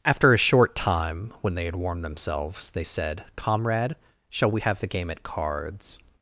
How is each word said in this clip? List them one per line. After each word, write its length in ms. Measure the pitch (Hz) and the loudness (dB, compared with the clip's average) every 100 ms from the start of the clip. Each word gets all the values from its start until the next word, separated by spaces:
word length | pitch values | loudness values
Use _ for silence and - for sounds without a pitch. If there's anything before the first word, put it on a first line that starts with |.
After 300 | - 139 139 | 0 4 6
a 40 | 113 | 6
short 380 | - 131 117 | 6 6 6
time, 560 | - - 85 80 80 110 - | 2 0 0 -2 -6 -8 -4
when 120 | 104 | -4
they 120 | 87 | -2
had 100 | 85 | -4
warmed 280 | 87 90 87 | -4 -4 -4
themselves, 680 | 78 76 - 73 73 - - | -6 -4 -4 -2 -4 -8 -8
they 120 | 87 | -4
said, 440 | 80 - 78 78 - - | -2 -2 -2 -6 -10 -6
"Comrade, 600 | - 107 113 113 123 160 _ _ _ | -2 0 0 0 -2 -6 _ _ _
shall 200 | - 113 | 0 2
we 120 | 107 | 2
have 200 | 110 101 | 0 -2
the 80 | 101 | -4
game 220 | 95 85 | -4 -4
at 140 | 80 | -8
cards?" 760 | - - 76 73 78 101 - - _ _ | -8 -4 -2 -4 -6 -10 -12 -12 _ _